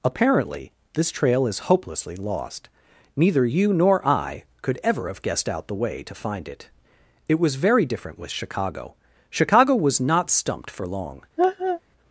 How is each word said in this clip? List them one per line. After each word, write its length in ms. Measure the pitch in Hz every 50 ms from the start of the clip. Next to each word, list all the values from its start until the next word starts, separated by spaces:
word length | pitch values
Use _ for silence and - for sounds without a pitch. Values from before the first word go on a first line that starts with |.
| -
Apparently 680 | - - - 233 269 269 151 104 73 71 71 67 - _ _ _ _ -
this 180 | - 170 -
trail 360 | - - 151 131 120 131 135
is 120 | 113 101 -
hopelessly 560 | - - 185 185 - - 80 - - 87 85
lost. 540 | 95 95 104 101 76 62 - - - - - _ _ _ _ _ _ _ _ _
Neither 300 | 139 160 196 170 139 123
you 280 | 117 127 175 202 208 190
nor 320 | 165 175 196 190 185 -
I 360 | 135 143 95 69 69 71 - - _ _ _
could 180 | - - 127 - -
ever 260 | 226 214 139 95
have 140 | 85 98 -
guessed 260 | - 101 87 - -
out 200 | 120 90 80 -
the 80 | - 104
way 280 | 98 117 107 71 67 73
to 120 | - 98
find 320 | - - 110 104 95 76
it. 220 | - 71 _ - _ _ _ _ _ _ _ _ _ _ _ _
It 120 | - 156 160
was 160 | 170 151 135
very 300 | 135 151 202 240 254 170
different 320 | 123 113 - - 82 -
with 140 | - 87 -
Chicago. 640 | - - - - - 98 95 95 78 - 62 - - _ _ _ _ _ _ _
Chicago 460 | - - 160 - 202 226 269 262 269
was 240 | 220 156 143 131 -
not 300 | 127 135 160 175 180 -
stumped 420 | - - - - 87 65 - -
for 160 | - - 98
long. 360 | 90 95 98 92 71 69 67 - _ _ - 359 370 381 370 359 381 349 339 _ _ _ _ _ _